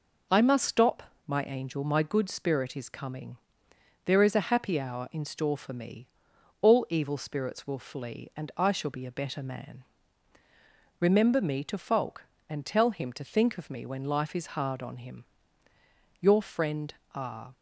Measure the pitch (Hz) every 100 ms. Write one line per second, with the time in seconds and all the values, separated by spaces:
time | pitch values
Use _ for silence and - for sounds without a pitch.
0 | _ _ _ 196 247 277 - - 233 -
1 | - _ - 143 - 135 131 143 147 151
2 | 156 214 190 - 175 147 127 143 - -
3 | 135 131 120 123 _ _ _ _ _ _
4 | - 190 208 208 - 240 - 156 131 123
5 | 123 160 147 - 151 147 - 123 113 -
6 | - _ _ _ _ _ 214 247 233 165
7 | 143 143 - 143 131 - - 135 - 139
8 | 120 120 120 - 156 - 190 190 147 127
9 | 127 127 139 - 131 127 - 127 - _
10 | _ _ _ _ _ _ _ _ _ _
11 | 175 196 226 262 175 135 151 196 - 220
12 | - - _ _ _ 151 139 214 240 208
13 | 127 - 143 214 233 202 - 120 120 131
14 | 139 147 151 - - - 135 127 123 123
15 | 123 123 - _ _ _ _ _ _ _
16 | _ _ 185 214 - - 156 151 147 -
17 | _ 139 127 113 110 127